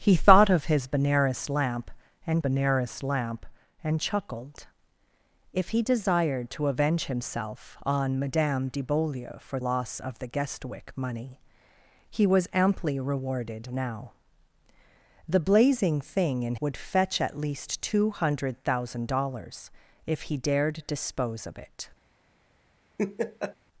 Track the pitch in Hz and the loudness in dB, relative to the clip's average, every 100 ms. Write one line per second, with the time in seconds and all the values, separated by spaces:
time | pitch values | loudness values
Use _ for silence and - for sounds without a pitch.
0 | - 180 - 190 208 175 - 151 127 139 | 6 8 10 10 10 4 4 0 2 0
1 | 143 143 135 123 - 143 131 120 - - | 2 4 2 0 -4 -2 -2 -2 -8 -16
2 | _ _ - 165 135 135 139 135 123 - | _ _ -2 0 0 0 2 2 0 -6
3 | 135 139 117 113 - - _ _ 156 156 | -4 -2 -4 -8 -12 -18 _ _ -4 -2
4 | - 208 - 117 135 - - _ _ _ | -2 -4 -4 -10 -10 -18 -20 _ _ _
5 | _ _ _ _ - 185 180 226 233 247 | _ _ _ _ -8 -6 -2 -2 0 0
6 | 196 175 165 131 123 - 147 131 147 165 | 2 2 2 -2 -6 -2 -2 2 0 0
7 | - 123 - 117 110 - - - - 143 | -2 -4 -4 -6 -6 -10 -16 -8 -4 -2
8 | 135 131 139 160 151 135 131 143 131 151 | 0 -2 0 0 0 0 -2 -4 0 0
9 | 160 131 123 - - 131 123 127 123 - | 0 -4 -10 -14 -8 -4 0 -2 -2 -8
10 | - - 123 143 143 - 165 - - - | -10 -8 -6 -4 -4 -6 -10 -10 -10 -6
11 | 127 117 127 127 - _ _ _ _ _ | -4 -6 -10 -16 -20 _ _ _ _ _
12 | _ - 202 190 180 185 190 190 160 139 | _ 2 4 4 4 2 2 2 -2 -2
13 | 131 139 131 131 113 110 120 127 127 107 | -2 -2 -2 -4 -4 -8 -6 -4 -4 -6
14 | 95 _ _ _ _ _ _ _ _ _ | -12 _ _ _ _ _ _ _ _ _
15 | _ _ - 175 156 208 254 254 180 147 | _ _ 0 0 4 6 6 4 2 0
16 | - - 170 127 120 120 147 - - 190 | -2 -2 0 0 -2 -2 -4 -6 -2 0
17 | 185 - 131 143 147 139 - - - 208 | 0 0 -2 -2 -6 -6 -8 -10 -2 0
18 | 214 202 156 147 135 120 - 127 123 120 | 0 0 0 0 -2 -4 -2 -2 -2 -6
19 | 117 131 139 123 - - - - _ _ | -2 -2 -2 -6 -12 -16 -20 -20 _ _
20 | - 156 - 143 147 143 151 151 - 147 | -6 -6 -4 -4 0 2 0 -2 -8 -6
21 | - - 120 113 92 - - - - - | -6 -4 -4 -4 -10 -14 -18 -16 -18 -18
22 | _ _ _ _ _ _ _ _ _ - | _ _ _ _ _ _ _ _ _ -4
23 | 202 - 220 - 190 - _ _ | -4 -2 -6 -6 -10 -10 _ _